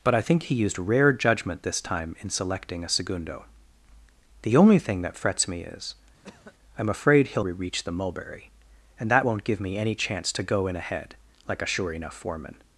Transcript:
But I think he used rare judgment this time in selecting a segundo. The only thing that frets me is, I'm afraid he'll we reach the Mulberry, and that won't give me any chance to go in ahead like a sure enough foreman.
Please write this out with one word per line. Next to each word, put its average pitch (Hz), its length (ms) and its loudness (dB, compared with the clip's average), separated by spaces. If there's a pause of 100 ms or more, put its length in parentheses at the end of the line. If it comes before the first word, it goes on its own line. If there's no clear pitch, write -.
But 120 120 4
I 113 60 2
think 165 220 2
he 143 120 -2
used 104 240 0
rare 127 340 4
judgment 113 500 0
this - 180 -4
time 82 400 -6
in 98 80 -10
selecting 92 540 -6
a 85 60 -10
segundo. 85 560 -4 (960)
The 113 160 4
only 196 220 10
thing 92 240 -2
that 87 140 -6
frets - 300 0
me 87 160 -8
is, - 320 -12 (800)
I'm 110 120 0
afraid 143 400 4
he'll 107 160 -2
we 92 100 -2
reach 90 320 -6
the 85 80 -8
Mulberry, 87 600 -6 (480)
and 113 120 -2
that 131 160 6
won't 110 200 0
give 101 160 0
me 98 180 -4
any 110 160 0
chance - 380 -4
to - 100 -6
go 95 240 0
in 92 100 -2
ahead - 400 -8 (320)
like 98 140 -4
a 85 40 -4
sure 90 260 -2
enough 80 220 -8
foreman. 80 500 -10 (140)